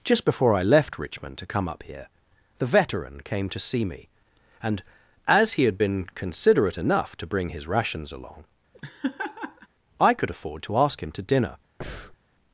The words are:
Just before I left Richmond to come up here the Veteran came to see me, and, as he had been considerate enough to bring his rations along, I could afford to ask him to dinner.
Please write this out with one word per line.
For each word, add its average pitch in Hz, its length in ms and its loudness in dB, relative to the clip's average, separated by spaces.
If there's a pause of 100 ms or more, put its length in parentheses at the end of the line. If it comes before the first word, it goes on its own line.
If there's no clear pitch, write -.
Just - 220 2
before 127 300 4
I 90 80 2
left 139 340 4
Richmond 71 400 -10
to - 80 -12
come 95 240 -2
up 78 140 -10
here 67 240 -12 (500)
the 131 100 -2
Veteran 98 560 0
came 98 260 -4
to - 80 -8
see 117 260 -2
me, 90 240 -8 (540)
and, 107 220 -2 (440)
as 214 260 4
he 151 100 2
had 101 160 2
been 98 380 0
considerate 101 640 2
enough 104 380 0
to - 120 -10
bring 90 240 -2
his 76 180 -10
rations 92 420 -2
along, 73 320 -14 (1600)
I 214 140 6
could - 160 -2
afford 78 340 -10
to 107 140 -4
ask 139 240 2
him 80 120 -6
to 101 100 -8
dinner. 107 320 0 (1000)